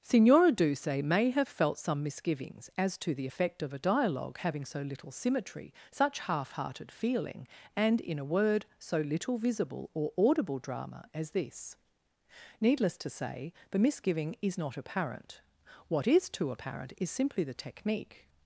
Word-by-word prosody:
Signora 265 +9 +9
Duse 145 - +1
may 185 - +4
have 275 +1 +2
felt 155 -9 +1
some 150 -4 -2
misgivings 150 0 -5
as 190 -1 0
to 165 - -2
the 135 -1 -5
effect 175 +5 -2
of 145 -2 -5
a 140 - -7
dialogue 210 - +1
having 155 -6 -3
so 140 +2 -7
little 140 -1 -9
symmetry, 245 - -3 0.2
such 280 0 +2
half - - -2
hearted - - -7
feeling, 225 - -3 0.3
and, 220 +2 +4
in 165 -7 -5
a 140 - -6
word, 210 +7 +2
so 160 -3 -1
little 160 - -2
visible 235 -2 -2
or 150 -1 -2
audible 215 - +4
drama 65 - -8
as 155 0 -6
this. 190 - -5 0.8
Needless 225 - +3
to 150 - -6
say, 135 +4 -7 0.2
the 195 - +2
misgiving 185 - +1
is 195 -3 -2
not 145 -7 -4
apparent; - - -6 0.5
what - - 0
is 360 +8 +6
too - - -3
apparent - - -9
is 185 -3 -2
simply 265 -8 0
the 130 -5 -7
technique. 215 - -6
180 Hz, 165 wpm, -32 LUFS, 150-230 Hz, 0.8 s, Signora